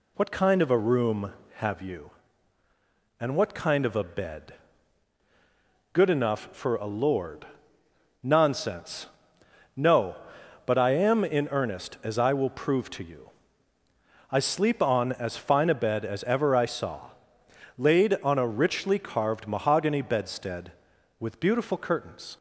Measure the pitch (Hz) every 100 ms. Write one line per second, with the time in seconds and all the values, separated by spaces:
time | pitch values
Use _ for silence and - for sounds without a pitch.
0 | _ - 196 - 190 190 151 120 107 123
1 | 117 107 98 - - - 110 98 95 85
2 | 73 _ _ _ _ _ _ _ _ _
3 | _ _ 120 147 208 - 160 143 127 107
4 | 90 92 85 78 - - _ _ _ _
5 | _ _ _ _ _ _ _ _ _ -
6 | 185 151 117 107 - - 135 117 104 104
7 | 143 120 85 76 - - _ _ _ _
8 | _ _ 127 156 151 127 - 87 - -
9 | - _ _ _ _ _ _ - 156 156
10 | 92 - - - - - - 123 127 143
11 | 202 226 175 147 147 139 123 92 - -
12 | 110 107 123 139 135 - - 135 - -
13 | 85 76 - _ _ _ _ _ _ _
14 | _ _ _ 135 - - 214 233 147 127
15 | 123 127 120 - - 143 165 135 113 107
16 | 101 101 120 131 147 127 120 - 98 73
17 | - - _ _ _ - - - 139 170
18 | 208 190 139 139 120 107 180 - 196 202
19 | - 117 107 110 107 104 147 156 151 147
20 | - 110 98 - 95 87 90 - _ _
21 | _ _ 113 - 180 233 - 180 - 165
22 | - - - -